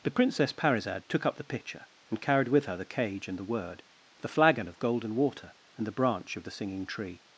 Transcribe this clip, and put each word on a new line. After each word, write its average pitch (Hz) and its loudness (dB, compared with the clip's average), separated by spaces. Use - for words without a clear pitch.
The 139 0
Princess 233 4
Parizade 101 0
took - 0
up - 0
the - -10
pitcher, - -10
and 110 -2
carried 135 2
with 139 4
her 92 -4
the 92 -6
cage 98 -2
and 92 -6
the 95 -6
Word, 92 -4
the - -6
flagon 143 4
of 87 -16
Golden 117 0
Water 123 0
and 113 0
the 104 -2
branch 113 0
of 90 -12
the - -10
Singing 98 -6
Tree. 92 -8